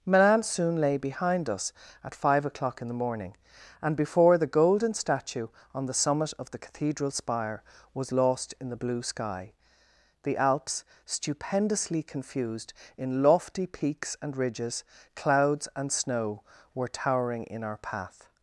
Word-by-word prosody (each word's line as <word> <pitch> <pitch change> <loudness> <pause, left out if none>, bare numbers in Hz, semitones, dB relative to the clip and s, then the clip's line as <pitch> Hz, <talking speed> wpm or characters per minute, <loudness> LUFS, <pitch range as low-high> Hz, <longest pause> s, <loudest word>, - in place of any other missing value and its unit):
Milan 195 +3 +8
soon 175 -7 0
lay 140 -2 +3
behind 165 +6 -1
us, 95 -3 -2 0.3
at - - -11
five 145 0 +4
o'clock 130 -3 -4
in 120 - -7
the 120 - -6
morning; 115 -6 -4 0.5
and 155 0 +1
before 170 +4 +7
the 160 -4 +1
golden 195 - +5
statue 125 - -2 0.3
on 135 0 -3
the 130 - -5
summit 150 +2 +2
of 130 - -10
the - - -10
cathedral 150 -2 -3
spire 110 -5 -3 0.3
was 135 -1 -5
lost 130 0 +2
in 130 0 -8
the 120 -2 -9
blue 120 -1 -3
sky, 105 -7 -6 0.7
the - - -1
Alps, 135 +1 +2 0.2
stupendously 195 +2 -1
confused 130 -6 -6 0.2
in 130 0 -2
lofty 175 +5 +5
peaks 150 -4 -4
and 145 -2 -7
ridges, 120 -2 -3 0.3
clouds 145 0 +3
and 135 0 -5
snow, 110 -7 -1 0.3
were 130 -1 -3
towering 120 -2 -1
in 110 0 -9
our 105 0 -6
path. - - -9
135 Hz, 150 wpm, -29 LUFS, 120-155 Hz, 0.7 s, Milan